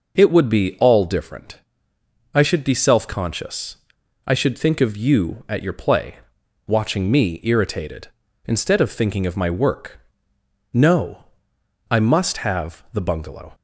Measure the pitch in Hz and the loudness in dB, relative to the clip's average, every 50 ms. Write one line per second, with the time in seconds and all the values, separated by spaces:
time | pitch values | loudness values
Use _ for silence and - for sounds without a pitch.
0 | _ _ _ - 202 180 165 170 147 113 110 107 95 90 - - 123 127 117 107 | _ _ _ 4 4 6 6 4 4 6 2 2 2 0 0 2 4 6 6 6
1 | 95 82 98 82 - - - - - - - _ _ _ _ _ _ _ _ _ | 4 0 -2 -4 -4 -6 -18 -18 -18 -20 -20 _ _ _ _ _ _ _ _ _
2 | _ _ _ _ _ _ - 143 147 - - 160 135 - 127 - - 139 123 110 | _ _ _ _ _ _ 0 0 2 2 0 -2 0 -2 -2 0 4 4 4 4
3 | - - - - 90 85 80 - - - - - - - - _ _ _ _ _ | 2 -4 -8 -6 -6 -6 -6 -8 -10 -10 -12 -12 -12 -14 -16 _ _ _ _ _
4 | _ _ _ _ _ - 135 - - 139 120 - - 160 160 - 135 110 101 104 | _ _ _ _ _ -4 -2 0 0 -4 -2 0 -2 -2 2 2 0 -2 0 -4
5 | 113 139 147 113 87 80 101 110 - - 107 98 - 95 - - - - 123 80 | 0 2 2 2 0 -2 -6 -12 -10 -8 -8 -6 -6 -8 -10 -6 0 0 0 0
6 | - 64 - - _ _ _ _ _ _ _ _ _ - 104 110 104 - - 104 | -2 -8 -16 -20 _ _ _ _ _ _ _ _ _ -2 0 0 0 -2 -4 -2
7 | 92 95 120 147 117 87 82 - - 110 117 113 98 - - 92 78 76 - - | 0 2 2 2 2 0 -2 -4 -2 0 0 0 0 -2 -4 -8 -10 -10 -12 -16
8 | - - _ _ _ _ _ _ _ - 120 104 - - - 208 151 104 - - | -18 -20 _ _ _ _ _ _ _ -6 -4 -4 0 0 2 2 2 0 0 -2
9 | 117 101 - 101 92 90 90 101 92 87 85 92 131 131 - - - - - - | -2 -2 -2 -2 -4 -2 -2 -2 -2 -2 -2 0 -2 -2 -2 -4 -14 -20 -20 -20
10 | _ _ _ _ _ _ _ _ _ _ _ _ _ _ - 120 139 160 180 160 | _ _ _ _ _ _ _ _ _ _ _ _ _ _ 0 2 4 4 4 2
11 | 101 - 92 - _ _ _ _ _ _ _ _ _ _ _ _ _ _ 117 113 | 0 -4 -10 -18 _ _ _ _ _ _ _ _ _ _ _ _ _ _ 0 2
12 | 110 113 143 175 180 - - - - 110 92 90 82 82 - - _ - - 107 | 4 4 2 2 2 -2 -6 -4 -4 -2 -2 -2 -4 -6 -10 -16 _ -8 -8 -4
13 | 90 90 82 80 76 - 64 - - - - _ | -4 -2 -4 -4 -6 -12 -14 -16 -18 -20 -20 _